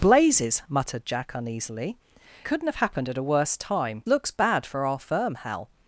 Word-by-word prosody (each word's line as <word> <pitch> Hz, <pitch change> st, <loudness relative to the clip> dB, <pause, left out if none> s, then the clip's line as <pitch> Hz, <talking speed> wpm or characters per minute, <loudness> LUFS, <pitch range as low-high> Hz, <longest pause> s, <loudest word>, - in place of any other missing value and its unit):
"Blazes!" 250 Hz, -, +7 dB
muttered 135 Hz, -5 st, -2 dB
Jack, 120 Hz, +1 st, -4 dB
uneasily. 115 Hz, -, -6 dB, 0.5 s
"Couldn't 315 Hz, +1 st, -1 dB
have 300 Hz, -, -3 dB
happened 175 Hz, -, -1 dB
at 130 Hz, -, -5 dB
a 130 Hz, -, -2 dB
worse 145 Hz, +1 st, +2 dB
time. 110 Hz, -, -3 dB
Looks 280 Hz, +2 st, +2 dB
bad 230 Hz, -, +2 dB
for 135 Hz, 0 st, -4 dB
our 135 Hz, 0 st, 0 dB
firm, 135 Hz, -, -2 dB
Hal!" -, -, -8 dB
135 Hz, 175 wpm, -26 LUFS, -, 0.5 s, Blazes